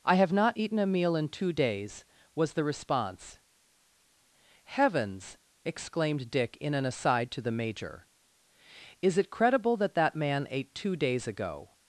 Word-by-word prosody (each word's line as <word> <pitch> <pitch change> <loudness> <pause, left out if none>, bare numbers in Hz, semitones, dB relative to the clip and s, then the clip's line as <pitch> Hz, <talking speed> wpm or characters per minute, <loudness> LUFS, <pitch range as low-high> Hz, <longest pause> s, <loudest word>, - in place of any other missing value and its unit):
"I 180 - +6
have 190 -1 +5
not 215 +4 +4
eaten 215 0 0
a 200 - +2
meal 175 -3 +2
in 155 -2 -1
two 180 +4 -2
days," 105 - -2 0.3
was 160 0 0
the 160 - 0
response. 150 -1 -3 1.3
"Heavens!" 100 - 0 0.3
exclaimed 150 -7 -3
Dick 125 -3 0
in 145 -1 -3
an 135 -1 0
aside 125 -1 +1
to 135 - -6
the 120 0 -2
major. 115 -2 -6 1.0
"Is 190 +1 +3
it 195 -1 +3
credible 235 0 +4
that 200 -5 -1
that 160 -1 +3
man 140 -2 -1
ate 135 0 -5
two 195 -3 -3
days 125 -6 0
ago!" 110 - -7
155 Hz, 155 wpm, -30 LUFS, 125-195 Hz, 1.3 s, I